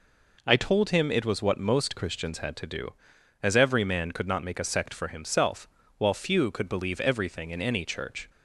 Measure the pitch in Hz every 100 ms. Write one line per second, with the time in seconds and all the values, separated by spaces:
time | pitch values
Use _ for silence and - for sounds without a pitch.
0 | _ _ _ _ - 120 - 196 208 175
1 | 151 - 113 98 101 - 98 135 - -
2 | 87 - 85 80 76 - 80 82 60 -
3 | - _ _ _ 101 113 131 127 98 90
4 | 82 - 92 92 87 87 85 95 - -
5 | 87 82 80 - 120 - - _ _ _
6 | 104 95 - 190 120 - 98 95 92 90
7 | 131 120 92 - 80 87 120 113 82 -
8 | - - - _